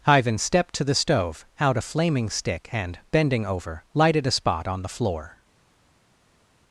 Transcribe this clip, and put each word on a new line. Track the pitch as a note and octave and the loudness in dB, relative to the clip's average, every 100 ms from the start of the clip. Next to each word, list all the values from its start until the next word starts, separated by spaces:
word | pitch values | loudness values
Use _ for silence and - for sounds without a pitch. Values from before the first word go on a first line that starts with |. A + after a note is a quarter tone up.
| - | 6
Ivan | C#3+ A#2+ G#2+ | 4 4 -2
stepped | - F3+ F3 | 0 0 0
to | - | -4
the | C#3 | -2
stove, | C3+ - C3+ F2 D#2+ - - | 0 0 0 0 -8 -18 -2
out | D3 | 0
a | A2 | 0
flaming | - D3 E3+ C#3 A2 | -2 -2 0 0 -2
stick | - - F2 - | -4 -4 -6 -6
and, | A2+ F2+ F2+ _ | -6 -6 -8 _
bending | D#3+ D3 B2+ | 2 2 2
over, | G2+ F#2+ F2 E2 _ | 0 -4 -6 -12 _
lighted | D3 D#3+ D#3 C3 | 2 4 4 0
a | |
spot | - - E2 | 0 0 -2
on | F2 F#2 | -4 -6
the | F#2 | -8
floor. | - A2+ D#2+ D#2+ - _ _ _ _ _ _ _ _ _ _ _ _ _ | -4 -2 -2 -8 -20 _ _ _ _ _ _ _ _ _ _ _ _ _